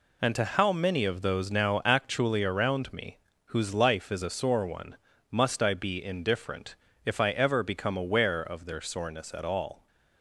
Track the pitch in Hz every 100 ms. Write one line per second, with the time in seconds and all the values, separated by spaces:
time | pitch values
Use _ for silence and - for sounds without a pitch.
0 | _ _ 120 117 110 - 208 175 180 165
1 | 98 90 98 95 95 104 104 101 - 131
2 | - - 117 110 98 95 123 135 127 -
3 | - - _ _ _ 117 104 104 123 101
4 | - 95 87 - 131 120 92 82 - -
5 | _ _ _ 107 131 - 104 95 101 90
6 | 98 90 85 117 - 67 - - _ _
7 | - 104 107 90 139 135 98 98 107 92
8 | 90 113 107 85 80 87 87 80 - 90
9 | 82 80 - 80 82 95 76 - _ _
10 | _ _